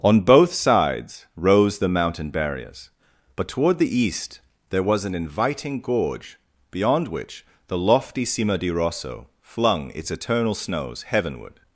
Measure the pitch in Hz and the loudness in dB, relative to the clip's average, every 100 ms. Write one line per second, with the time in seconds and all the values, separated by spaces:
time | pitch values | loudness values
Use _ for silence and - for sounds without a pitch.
0 | 101 107 92 135 175 - 139 110 76 60 | 6 4 8 8 6 2 2 4 2 -2
1 | 57 - _ - 90 101 104 - 92 90 | -8 -18 _ -2 4 6 4 2 0 0
2 | 85 82 78 78 76 65 55 - - _ | 0 -4 -6 -4 -4 -6 -12 -18 -20 _
3 | _ _ _ - 92 - 160 170 156 117 | _ _ _ -8 -6 0 0 2 0 2
4 | 110 - - - _ _ _ 95 95 107 | -2 -4 -12 -18 _ _ _ -2 0 0
5 | 101 90 80 78 123 143 147 135 - 120 | -2 -6 -6 -4 -4 -4 -8 -8 -2 0
6 | 80 62 - - _ _ _ 90 107 147 | 0 -4 -14 -20 _ _ _ -2 0 0
7 | 143 78 - - _ _ _ 90 92 127 | -2 -8 -10 -16 _ _ _ -2 4 4
8 | - 135 120 - 107 92 90 85 85 - | 2 -6 -4 -2 -2 0 -2 0 -2 -4
9 | 65 57 - _ _ - 113 87 65 - | -12 -12 -16 _ _ 0 0 0 -4 -10
10 | - 82 - 117 113 104 - 85 64 60 | -8 -10 -4 -2 -2 -4 -4 -6 -6 -12
11 | - 113 85 62 50 _ _ | -2 -2 -2 -10 -16 _ _